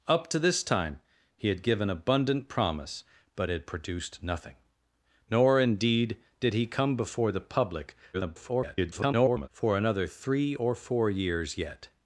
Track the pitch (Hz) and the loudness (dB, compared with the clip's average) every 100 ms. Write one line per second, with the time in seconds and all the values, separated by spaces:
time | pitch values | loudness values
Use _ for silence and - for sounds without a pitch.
0 | - 165 - 160 175 175 - 104 80 73 | 2 0 2 0 2 0 0 0 0 -6
1 | _ _ _ _ 107 90 117 107 104 87 | _ _ _ _ -2 0 0 2 2 0
2 | 101 135 135 139 120 - 95 76 71 - | 2 2 2 -2 -2 0 0 0 -8 -14
3 | - _ _ - 90 85 - 85 87 90 | -16 _ _ -4 -2 -2 -6 -10 -6 -6
4 | - - 87 82 - - _ _ _ _ | -8 -8 -4 -4 -6 -20 _ _ _ _
5 | _ _ _ 113 131 135 123 98 117 117 | _ _ _ 4 4 6 4 2 2 2
6 | 117 117 _ _ 123 107 117 - 139 123 | 0 -4 _ _ 0 0 -2 0 0 0
7 | 110 - 113 95 - - 110 82 73 - | -2 0 0 -2 -2 0 0 -4 -10 -18
8 | - 92 92 - - 123 123 - 87 - | -8 -6 -6 -8 -4 -4 -2 -2 -2 0
9 | 139 120 123 120 69 - 113 98 110 98 | 0 4 4 2 -6 -2 0 2 2 0
10 | 85 - - 139 143 143 120 120 - 123 | -4 -6 -4 -2 -2 -2 -2 -4 -2 0
11 | 107 98 92 85 78 - 78 69 - _ | 2 2 0 0 -4 -6 -8 -10 -20 _